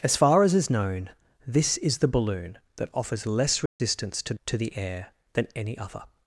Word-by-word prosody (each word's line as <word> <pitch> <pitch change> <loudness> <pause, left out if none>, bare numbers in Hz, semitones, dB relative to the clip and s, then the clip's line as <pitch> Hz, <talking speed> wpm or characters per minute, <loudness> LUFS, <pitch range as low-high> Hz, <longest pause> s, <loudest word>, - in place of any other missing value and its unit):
As - - +4
far 155 +7 +7
as 190 -2 +5
is 190 -7 +3
known, 95 -5 -1 0.4
this 145 +4 +3
is 150 -8 0
the 150 - +4
balloon 100 -8 -2 0.2
that - - -4
offers 115 0 -4
less 125 +4 +2
resistance - - -2
to - - -6
to - - -1
the 115 -1 -4
air 95 -1 -7 0.3
than 120 - 0
any 110 +1 -6
other. 100 -6 -11
115 Hz, 190 wpm, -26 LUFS, 100-140 Hz, 0.4 s, far